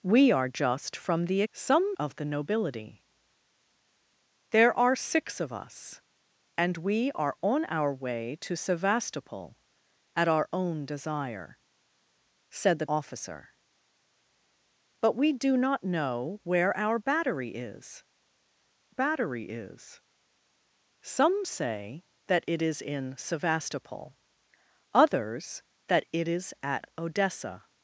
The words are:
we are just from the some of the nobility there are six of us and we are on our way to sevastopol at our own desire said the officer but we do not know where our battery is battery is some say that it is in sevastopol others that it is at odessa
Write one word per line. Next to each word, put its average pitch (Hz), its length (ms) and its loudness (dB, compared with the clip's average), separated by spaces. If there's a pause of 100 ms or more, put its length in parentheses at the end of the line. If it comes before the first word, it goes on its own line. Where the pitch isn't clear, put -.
we 240 280 8
are 131 180 4
just 131 460 0
from 170 300 0
the 190 240 0
some 359 460 2
of 143 180 -4
the 147 120 -6
nobility 147 760 -4 (1500)
there 226 200 8
are 247 220 4
six - 460 -2
of 135 120 -4
us - 480 -12 (560)
and 175 220 0
we 214 380 0
are 147 260 0
on 285 240 2
our 151 260 0
way 127 500 -4
to 175 140 -4
sevastopol 170 1000 -2 (600)
at 170 120 2
our 160 240 2
own 165 340 -2
desire 139 720 -6 (920)
said 165 300 2
the 151 80 -2
officer 120 640 -6 (1500)
but 226 160 4
we 285 180 2
do 262 220 2
not 262 280 2
know 151 580 -2
where 180 340 2
our 214 220 0
battery 220 560 -2
is 110 500 -10 (840)
battery 240 600 -2
is - 520 -12 (1000)
some 370 460 2
say 113 580 -6 (240)
that 180 180 2
it 165 160 0
is 160 200 0
in 135 340 -6
sevastopol 156 1000 -4 (800)
others 139 720 2 (240)
that 175 240 2
it 165 160 0
is 175 340 -4
at 139 220 -2 (140)
odessa 165 680 -2 (200)